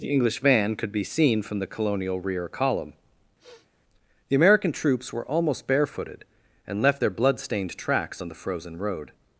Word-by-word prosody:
The - - -6
English 125 -5 +2
van 115 -6 +4
could 105 -1 -5
be 105 -1 -1
seen 120 -5 +2
from 105 0 -5
the 95 - -4
Colonial 95 -3 -2
rear 90 -1 -4
column. 135 +9 -2 1.4
The - - +3
American 185 +4 +6
troops 130 -4 -1
were 120 - -4
almost 155 -2 -1
barefooted, 145 +2 -1 0.4
and 100 +1 -4
left 140 +2 +3
their - - +3
blood 125 +7 +1
stained 95 -4 -4
tracks - - -2
on 90 - -7
the 80 -1 -13
frozen 85 -2 -7
road. 95 -6 -5
110 Hz, 175 wpm, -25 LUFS, 95-135 Hz, 1.4 s, American